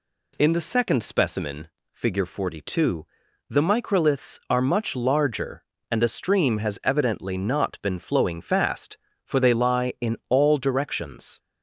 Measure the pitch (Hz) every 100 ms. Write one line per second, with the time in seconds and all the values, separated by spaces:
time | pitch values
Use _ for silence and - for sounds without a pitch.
0 | _ _ _ - 151 165 - 254 240 135
1 | - - 90 - 76 71 78 _ _ _
2 | 117 95 92 - 92 78 - - 151 82
3 | - _ _ _ _ 120 165 226 - 196
4 | 156 139 - - _ 123 131 185 - 131
5 | 123 147 143 101 76 98 _ _ _ 113
6 | 117 - - 202 143 107 107 101 - 139
7 | 131 104 95 92 98 147 - - 101 92
8 | - 139 101 82 - 185 101 67 - -
9 | _ _ _ 135 123 117 123 123 123 -
10 | 117 117 _ 131 147 147 139 131 143 -
11 | 73 60 - - _ _